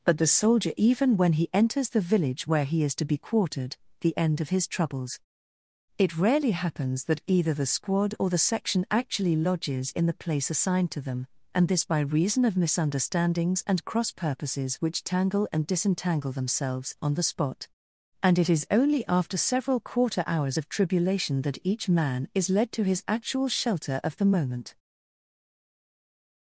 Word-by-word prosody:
But 170 -3 +3
the 160 - +2
soldier, 215 +2 +5
even 245 +2 +4
when 180 -3 +4
he 165 +2 0
enters 230 +5 +2
the 225 - +1
village 170 -10 0
where 155 -2 +2
he 160 +2 0
is 140 -2 -1
to 155 - -2
be 145 -1 -1
quartered, 145 - -2 0.2
the 165 -1 0
end 160 -1 +1
of 155 - -3
his 185 -1 +1
troubles. 135 -7 -4 0.8
It 180 -4 +1
rarely 250 - +3
happens 145 -7 -3
that 160 -1 -1
either 175 -4 +2
the 140 -1 -2
squad 200 +8 0
or 190 - 0
the 175 - 0
section 190 0 +2
actually 205 -7 0
lodges 155 -6 -2
in 170 - 0
the 170 - +1
place 150 -4 -3
assigned 180 +3 +1
to 145 - -6
them, 130 -1 -6 0.3
and 180 -2 +4
this 185 -3 +2
by 155 -2 0
reason 165 - +2
of 215 -5 +1
misunderstandings 170 +2 +1
and 185 -3 0
cross 230 0 -2
purposes 135 -4 -4
which 165 0 -3
tangle 190 +3 0
and 155 -1 -2
disentangle 175 -6 -1
themselves 130 0 -3
on 145 -1 -1
the 175 - -1
spot; 145 -4 -2 0.6
and 180 -1 +5
it 175 -1 +3
is 160 -4 +2
only 270 +3 +3
after 180 +1 0
several 255 +4 +1
quarter 240 -9 0
hours 145 -4 -1
of 160 -1 -3
tribulation 180 -6 0
that 140 -1 -4
each 200 +3 -2
man 145 -7 +1
is 190 -1 +1
led 215 +5 +2
to 220 - -1
his 190 -1 0
actual 265 +5 -1
shelter 165 - -1
of 150 - -3
the 200 - +2
moment. 135 -11 -1
170 Hz, 175 wpm, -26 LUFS, 150-195 Hz, 0.8 s, soldier